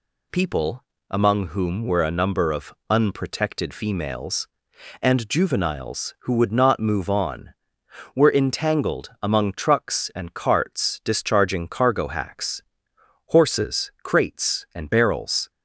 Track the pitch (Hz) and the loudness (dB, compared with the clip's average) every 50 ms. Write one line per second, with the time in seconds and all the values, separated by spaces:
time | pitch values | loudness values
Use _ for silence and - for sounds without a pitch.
0 | _ _ _ _ _ _ - 175 185 180 - 85 78 80 113 127 _ _ _ _ | _ _ _ _ _ _ -2 -2 -2 0 0 0 0 -2 -4 -6 _ _ _ _
1 | _ _ - 101 104 101 104 104 95 80 80 98 92 87 87 107 117 95 90 87 | _ _ -2 2 4 4 4 2 -2 -4 -2 -2 -2 -2 -2 -4 -2 0 0 2
2 | 80 78 85 87 92 98 92 92 85 80 76 76 - - - _ _ _ 110 113 | 2 0 0 0 0 0 0 0 0 0 -2 -4 -6 -10 -20 _ _ _ 0 2
3 | 113 101 - - 95 - - - 107 - - - 90 76 - - 110 107 101 87 | 2 0 -2 -4 -8 -8 -4 -4 -4 -4 -4 -6 -8 -8 -6 -6 -4 -4 -2 -2
4 | 78 69 64 62 67 - - - - _ _ _ _ _ _ - - - - - | -4 -4 -6 -8 -6 -6 -6 -8 -8 _ _ _ _ _ _ -20 -20 -20 -12 0
5 | - 127 131 127 113 104 - 151 190 175 143 104 87 80 76 69 64 58 - - | 2 2 2 2 0 -2 0 0 2 2 2 0 0 -2 -2 -6 -8 -10 -10 -10
6 | - - - _ _ - 123 117 117 98 104 120 131 135 123 - 110 107 107 101 | -10 -12 -14 _ _ -2 2 2 2 2 4 4 4 4 4 2 0 0 0 0
7 | 87 98 101 104 92 76 64 53 50 - - _ _ _ _ _ _ _ - - | 0 0 0 0 0 -2 -4 -10 -14 -18 -20 _ _ _ _ _ _ _ -20 -20
8 | - - _ 127 143 151 - 139 135 135 - - 156 156 156 156 120 92 71 67 | -20 -10 _ 4 4 6 6 4 2 2 0 -2 -2 0 0 0 0 -2 -4 -4
9 | 69 - - _ - 101 107 107 104 101 92 - - 151 147 127 _ - - - | -10 -14 -12 _ -2 2 2 2 2 0 -4 -4 2 2 2 2 _ -6 -8 -6
10 | - - _ 90 90 85 _ - - 135 113 85 - - _ - - - - - | -6 -8 _ -10 -10 -8 _ -4 2 2 2 2 2 -2 _ -6 -4 -4 -6 -4
11 | _ 113 110 - - - 113 101 101 92 98 87 85 - - - 127 123 107 95 | _ -2 -2 -2 -2 2 4 4 4 2 0 -4 -6 -8 -2 2 2 2 2 0
12 | 78 65 76 80 65 - - - - - - - _ _ _ _ _ _ _ _ | -4 -4 -4 -6 -8 -8 -10 -10 -10 -10 -10 -10 _ _ _ _ _ _ _ _
13 | _ _ _ _ _ _ - 165 156 - - - 107 62 - - - - _ _ | _ _ _ _ _ _ 6 6 6 6 2 -4 -4 -4 -4 -6 -6 -8 _ _
14 | _ - - 170 120 80 _ - - - - - - _ _ 85 78 76 - 113 | _ 0 2 2 2 0 _ -6 -6 -4 -4 -6 -10 _ _ -10 -4 0 2 4
15 | 117 104 82 58 53 - - - - _ _ _ | 4 4 2 -2 -4 -4 -6 -6 -6 _ _ _